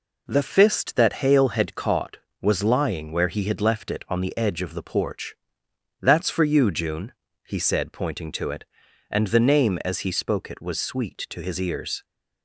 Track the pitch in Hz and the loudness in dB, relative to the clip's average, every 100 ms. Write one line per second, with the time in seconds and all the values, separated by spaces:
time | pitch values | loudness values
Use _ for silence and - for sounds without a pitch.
0 | _ _ - 127 - - 208 - - - | _ _ -2 -2 2 4 4 4 -4 2
1 | 113 - 135 139 135 - 95 - 110 87 | 2 4 4 6 4 2 -2 -2 0 0
2 | - - _ _ 98 95 104 127 143 85 | -2 -14 _ _ 0 2 2 2 0 -2
3 | 78 82 87 107 101 101 107 110 - 76 | -2 0 0 0 -2 0 0 0 -6 -8
4 | - 90 92 - 110 87 73 82 - 104 | -4 -2 -2 0 -2 -2 -6 -6 -2 -2
5 | 87 - - - _ _ _ _ _ _ | -2 -6 -14 -14 _ _ _ _ _ _
6 | 101 160 - - 151 147 113 78 82 78 | 2 2 2 0 2 4 2 0 -4 -4
7 | 107 _ _ _ _ 95 - 85 73 - | -8 _ _ _ _ -4 -2 -2 -2 -4
8 | 90 76 78 - 78 73 - _ _ _ | -6 -4 -8 -6 -6 -8 -12 _ _ _
9 | _ 104 104 113 123 147 120 87 90 92 | _ -2 4 4 6 4 2 0 -4 -4
10 | 95 - - 101 - - 87 85 - 131 | -4 -4 -2 -4 -4 -10 -6 -6 -6 -4
11 | 113 - - - 85 85 92 73 64 - | -6 -8 -12 -8 -6 -4 -2 -4 -6 -10
12 | _ _ _ _ | _ _ _ _